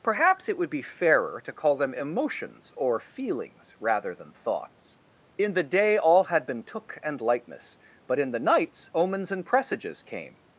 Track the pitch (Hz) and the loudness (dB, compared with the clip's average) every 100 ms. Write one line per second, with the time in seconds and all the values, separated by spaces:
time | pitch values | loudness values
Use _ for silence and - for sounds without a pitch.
0 | - 214 339 370 - - 165 151 - - | -2 2 2 2 -2 -2 -2 -4 -8 0
1 | 170 139 82 101 - - 151 139 139 127 | 4 4 2 -6 -12 -2 0 2 0 -2
2 | 143 190 302 - 92 55 - - 131 110 | -4 -2 -2 -4 -10 -12 -18 -2 0 0
3 | - - 254 135 80 - - - 110 107 | -4 -8 -4 -4 -6 -14 -20 -4 0 0
4 | 101 85 76 - - 87 - _ - - | -2 -10 -16 -8 -2 -2 -4 _ -20 -20
5 | _ _ _ - 208 180 143 185 214 208 | _ _ _ -2 0 0 0 2 4 4
6 | 160 180 180 170 131 120 - 214 - - | 6 6 6 0 0 -8 -8 -14 -12 -8
7 | 151 139 113 120 - 69 - - - _ | -8 -2 2 0 -2 -18 -18 -20 -20 _
8 | - 127 135 117 160 311 165 - - 160 | -2 0 0 0 2 2 0 -8 -6 0
9 | 185 196 185 190 175 254 262 - 87 76 | 0 -2 -4 -6 2 0 2 -6 -6 -12
10 | - 101 69 - _ | -12 -12 -12 -20 _